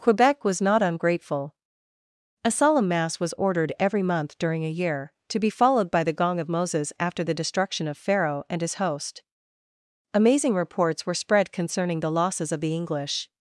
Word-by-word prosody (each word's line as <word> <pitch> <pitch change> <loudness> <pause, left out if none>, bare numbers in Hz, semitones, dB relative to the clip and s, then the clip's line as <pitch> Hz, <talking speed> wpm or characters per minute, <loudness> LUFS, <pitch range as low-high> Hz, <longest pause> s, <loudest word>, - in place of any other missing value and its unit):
Quebec 245 +5 +5
was 195 -4 +1
not 205 +3 +4
ungrateful. 170 -5 -1 0.9
A 230 - +3
solemn 285 0 +4
mass 165 -2 -1
was 170 -2 -2
ordered 175 -6 0
every 200 +1 +2
month 170 -5 -2
during 160 -1 -1
a - - -3
year, 155 -4 -3 0.2
to 220 - -1
be 215 0 +1
followed 245 -6 +3
by 170 -2 +3
the 165 - 0
gong 175 +2 0
of 165 - -5
Moses 165 -3 -1
after 175 +1 -2
the 165 -1 -2
destruction 170 +1 -2
of 145 -1 -7
Pharaoh 160 -8 0
and 175 -1 -4
his 170 +1 -2
host. 180 - -3 0.9
Amazing 240 +4 +4
reports 170 -2 -1
were 180 - -2
spread 200 +2 +2
concerning 175 -2 -2
the 160 -1 -2
losses 170 0 -1
of 160 -2 -3
the 160 0 -1
English. 160 -4 -3
175 Hz, 180 wpm, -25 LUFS, 160-195 Hz, 0.9 s, Quebec